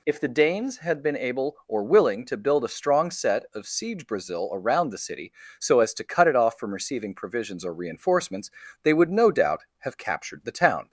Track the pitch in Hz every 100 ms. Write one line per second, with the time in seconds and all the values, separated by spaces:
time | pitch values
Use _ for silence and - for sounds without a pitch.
0 | - 143 139 123 151 190 262 - 165 156
1 | 151 143 127 127 135 - - 107 104 208
2 | 139 101 123 110 123 147 117 - 147 143
3 | 175 - 117 101 - 107 - - 226 202
4 | 135 101 - 85 90 95 101 151 156 95
5 | - 69 90 _ - - - 127 110 -
6 | 110 - 170 127 113 - 110 98 - 127
7 | 104 95 98 120 104 90 90 82 87 80
8 | - 180 - 95 - - - - 156 156
9 | 165 202 233 139 76 80 - _ 135 -
10 | - 78 - 71 - - 170 82 -